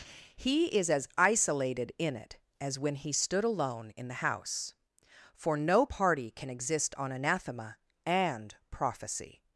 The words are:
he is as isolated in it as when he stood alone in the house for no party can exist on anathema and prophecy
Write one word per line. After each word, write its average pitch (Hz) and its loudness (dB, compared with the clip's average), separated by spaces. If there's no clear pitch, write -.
he 294 2
is 180 2
as 143 2
isolated 139 2
in 156 0
it - -14
as 135 -4
when 143 0
he 143 -6
stood 185 0
alone 135 -2
in 127 -8
the 123 -6
house - -4
for 156 0
no 175 6
party 160 2
can - -10
exist 127 -2
on 135 -4
anathema 131 -2
and 156 0
prophecy - -6